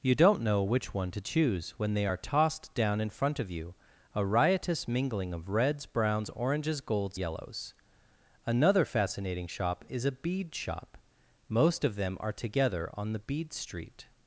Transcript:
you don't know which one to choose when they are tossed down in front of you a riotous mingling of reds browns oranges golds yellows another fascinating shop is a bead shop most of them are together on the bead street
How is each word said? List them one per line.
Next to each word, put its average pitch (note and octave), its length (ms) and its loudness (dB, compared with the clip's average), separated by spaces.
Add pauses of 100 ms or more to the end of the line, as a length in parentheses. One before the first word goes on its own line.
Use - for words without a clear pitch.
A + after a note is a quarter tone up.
you B2+ 120 4
don't G3 260 6
know G#2 220 2
which A2+ 320 -2
one F#2 160 -2
to G2 100 -6
choose G#2+ 560 0
when G#2+ 160 -2
they G#2 140 0
are F#2 100 0
tossed - 580 -2
down G#2 280 2
in A2 80 -2
front C#3+ 280 -2
of F#2+ 140 -4
you E2+ 220 -6 (420)
a G#2 80 2
riotous D3+ 640 2
mingling A#2 460 -2
of E2+ 160 -6
reds C3+ 360 0
browns G#2+ 440 0
oranges C#3+ 500 -2
golds G2+ 400 -2
yellows - 560 -6 (720)
another D3+ 380 6
fascinating F#2+ 640 -2
shop F2+ 400 -2
is B2 160 -4
a C3+ 80 0
bead F3 420 -6
shop - 420 -8 (520)
most B2+ 340 4
of G#2+ 140 0
them F#2+ 240 -2
are G#2+ 120 -2
together G#2+ 640 0
on G#2 180 -4
the A2 60 -4
bead D#3 340 -6
street - 540 -10 (200)